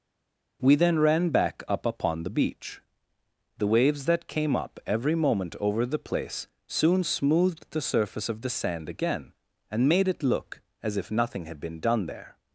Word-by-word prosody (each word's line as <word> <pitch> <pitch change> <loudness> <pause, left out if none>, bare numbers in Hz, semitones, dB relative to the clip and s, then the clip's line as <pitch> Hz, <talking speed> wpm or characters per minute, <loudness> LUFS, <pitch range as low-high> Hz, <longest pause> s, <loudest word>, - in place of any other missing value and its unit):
We 135 +2 +8
then 170 +1 +3
ran 160 +3 +4
back - - +1
up - - -1
upon 80 0 -2
the - - -7
beach. - - -2 0.8
The 105 - 0
waves 135 +6 +3
that 170 +1 +1
came 155 -3 0
up - - -4
every 125 +10 0
moment 110 - 0
over 105 +4 +1
the 150 +4 -2
place - - -5 0.2
soon 180 +4 +3
smoothed 165 +2 +1
the 155 - -2
surface 105 -4 -1
of 110 0 -5
the 130 - -2
sand 85 -9 -3
again, - - -3 0.4
and 120 +6 +3
made 190 +4 +4
it 185 -4 -1
look 130 - -1 0.2
as 105 -2 -2
if 100 - -4
nothing 110 -6 -1
had 80 -3 -10
been 80 +1 -8
done 115 0 +1
there. - - -11
125 Hz, 175 wpm, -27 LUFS, 105-155 Hz, 0.8 s, We